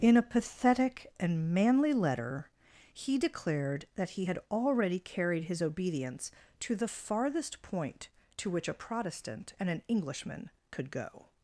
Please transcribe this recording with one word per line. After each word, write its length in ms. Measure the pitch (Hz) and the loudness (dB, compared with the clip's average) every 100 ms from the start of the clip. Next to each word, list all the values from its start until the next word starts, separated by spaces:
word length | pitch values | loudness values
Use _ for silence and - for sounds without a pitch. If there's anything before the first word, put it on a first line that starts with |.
In 160 | 226 240 | 10 8
a 60 | |
pathetic 880 | 240 240 - - 247 247 254 - - - | 6 -2 -2 4 4 6 2 -2 -18 -4
and 340 | 175 165 160 | 0 0 2
manly 400 | 175 220 262 302 | 4 6 4 4
letter 560 | 262 165 123 117 135 - _ _ - - | 4 2 2 -2 -6 -8 _ _ -20 -20
he 280 | - - 269 | -10 -2 0
declared 680 | 330 - - 151 139 143 - - | 0 -2 -2 0 0 -4 -6 -6
that 140 | 185 | -4
he 140 | - | -2
had 160 | 190 180 _ | -2 -4 _
already 480 | 214 262 247 190 180 | 0 2 2 2 0
carried 460 | - - 175 170 | -4 -2 0 0
his 180 | 165 170 | -2 -2
obedience 680 | 160 156 185 151 127 127 - - - _ | -2 0 -2 -2 -4 -8 -12 -14 -20 _
to 160 | - | -6
the 120 | 214 | -4
farthest 760 | 226 - - 214 277 311 - - | -4 -6 -4 0 0 -2 -6 -12
point 480 | - 185 143 - - _ _ | -8 -6 -6 -8 -20 _ _
to 140 | - 196 | -8 -2
which 180 | 170 165 | -2 -2
a 60 | |
Protestant 800 | 160 - 233 196 - - 110 - - | -8 -6 -4 -4 -6 -10 -10 -12 -4
and 120 | 180 | -2
an 140 | 165 - | -2 0
Englishman 640 | 233 147 - - - - _ _ | 0 0 -6 -8 -10 -12 _ _
could 220 | - 135 | -8 -6
go. 360 | 135 104 - - _ | -6 -8 -12 -20 _